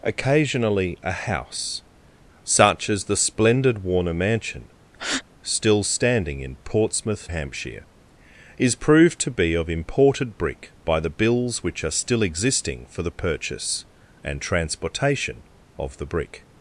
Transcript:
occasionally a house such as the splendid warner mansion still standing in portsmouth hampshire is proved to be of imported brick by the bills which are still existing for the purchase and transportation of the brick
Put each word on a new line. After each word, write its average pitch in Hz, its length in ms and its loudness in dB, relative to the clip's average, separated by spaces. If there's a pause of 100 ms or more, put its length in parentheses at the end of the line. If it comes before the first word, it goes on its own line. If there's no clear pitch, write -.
occasionally 113 1000 2
a 92 80 -2
house - 720 -6 (600)
such - 460 4
as 101 160 0
the 101 120 0
splendid 117 680 2
warner 90 320 0
mansion 95 560 -2 (720)
still 104 400 2
standing 98 560 0
in 65 240 -8
portsmouth - 680 -2
hampshire 64 600 -8 (720)
is 123 180 2
proved 160 440 6
to - 100 -2
be 87 240 0
of 82 140 0
imported 123 680 2
brick - 340 -6 (140)
by 80 140 2
the 80 100 -2
bills 120 520 0
which - 220 -6
are 78 60 -2
still 113 320 0
existing 82 680 -2
for - 140 -8
the 85 100 -4
purchase - 720 -6 (400)
and 71 160 -6
transportation - 1000 -2 (360)
of 69 200 -6
the - 80 -8
brick 71 400 -6 (160)